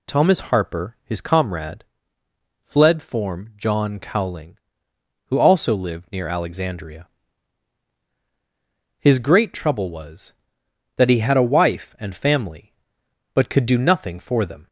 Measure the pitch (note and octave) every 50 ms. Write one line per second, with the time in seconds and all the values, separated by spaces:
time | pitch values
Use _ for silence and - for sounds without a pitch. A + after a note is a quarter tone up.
0 | _ - - C#3+ D#3 F3+ F#3+ - - - - A2+ F#2+ _ - E2+ F2 A2+ _ _
1 | _ _ A2 - - - D#3+ D#3+ D3 G#2+ F2+ D#2+ D#2 D#2 G2 A2 - _ _ _
2 | _ _ _ _ _ _ _ _ _ _ _ _ _ _ _ C#3+ D3+ D#3+ E3+ D#3+
3 | - _ - A#2 G#2 G2 F2 F2 G2+ A2+ G#2+ G#2 - A2 G#2+ G#2+ G#2+ G#2 G#2 G2
4 | - - - G#2+ F#2+ F#2 F2+ E2 D#2 E2 - _ _ _ _ _ _ _ _ _
5 | _ _ _ _ _ _ C3 C3+ B2+ D#3+ F#3+ - - - A2 F#2+ F#2 F2 E2 E2+
6 | - _ - F#2+ F2+ E2 F2 F2 E2+ E2+ F2 F#2+ F#2 F#2 F2+ E2+ E2+ D#2+ D2+ D#2+
7 | E2 _ _ _ _ _ _ _ _ _ _ _ _ _ _ _ _ _ _ _
8 | _ _ _ _ _ _ _ _ _ _ _ _ _ _ _ _ _ _ _ _
9 | _ C#3+ C3+ B2+ A2+ C3+ D#3+ G#3 A#3 - - - - D#3 C3+ A2 F#2+ F2+ E2 D#2+
10 | D#2 D#2+ D#2+ - - - _ _ _ _ _ _ _ _ _ _ _ _ _ -
11 | C3 B2 B2+ A2+ G#2+ B2+ C#3 C3+ B2+ A#2 C3 D#3+ F3+ C3+ F#2 - - _ _ _
12 | A2+ G2+ F#2 - - C#3+ D3 C#3 A2 F2 D#2 D#2 _ _ _ _ _ _ _ _
13 | _ _ _ _ _ _ _ - B2 - - C#3 B2 A2+ B2+ A#2+ B2+ D#3 F#3 -
14 | - F#2+ E2+ F2+ _ - B2 A#2 G#2 E2+ E2 D2+ - _